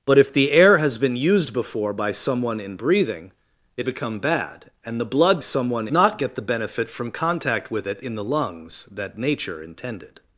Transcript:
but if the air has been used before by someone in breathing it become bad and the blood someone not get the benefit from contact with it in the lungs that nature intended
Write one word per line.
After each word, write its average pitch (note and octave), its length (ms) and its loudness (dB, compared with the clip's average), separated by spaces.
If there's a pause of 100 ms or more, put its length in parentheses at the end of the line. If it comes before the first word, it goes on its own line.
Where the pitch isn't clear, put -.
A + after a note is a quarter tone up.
but C#3 120 6
if C3+ 160 6
the C#3 180 2
air F3 280 8
has C#3+ 180 2
been B2 180 0
used D3+ 380 2
before G#2+ 400 -2
by G#2 180 -2
someone A#2+ 480 0
in G2 160 -10
breathing A2 560 -2 (460)
it B2 80 -4
become A#2+ 380 -6
bad C3+ 460 -4 (200)
and A#2 160 -6
the - 40 -2
blood D#3 360 2
someone B2 520 0
not F3+ 280 4
get C3 160 -4
the - 80 -6
benefit A2+ 480 -4
from A#2+ 200 -8
contact D3+ 600 -2
with G#2 160 -4
it G2 140 -4
in A#2+ 140 -8
the G#2+ 100 -6
lungs F#2+ 680 -4
that G2 240 -10
nature G#2+ 460 -4
intended E2+ 580 -14 (160)